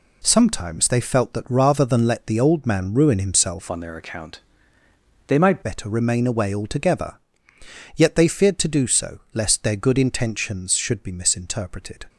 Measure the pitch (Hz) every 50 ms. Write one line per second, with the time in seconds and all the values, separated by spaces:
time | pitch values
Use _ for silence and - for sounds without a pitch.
0 | _ _ _ _ - - - 220 240 220 - - 87 82 160 165 - - 123 123
1 | - - - 131 120 - - 117 - - 123 127 131 139 143 147 139 120 131 117
2 | 117 117 117 - _ - 110 110 127 151 170 156 - 117 101 95 92 95 104 131
3 | 156 151 113 95 95 95 87 - - 95 87 92 - - 90 85 85 82 82 82
4 | - - - 87 80 82 - - _ _ _ _ _ _ _ _ _ _ _ _
5 | _ _ _ _ _ - 135 143 180 196 180 - - 107 - - - 104 104 117
6 | 117 117 120 120 120 127 120 113 104 98 101 104 107 104 - 147 - 185 160 -
7 | - 73 - _ _ _ _ _ _ _ _ _ - - - - - - - -
8 | 160 156 - - 165 160 - - 196 202 180 - - 160 147 147 131 110 - -
9 | - - - - _ _ _ 110 107 92 - - - 110 107 101 - 131 127 135
10 | 131 127 - - 123 113 107 - - - 107 92 92 92 - - - - 123 98
11 | _ 95 90 90 90 - - 92 90 - - 117 95 - - 98 - - - -
12 | - - _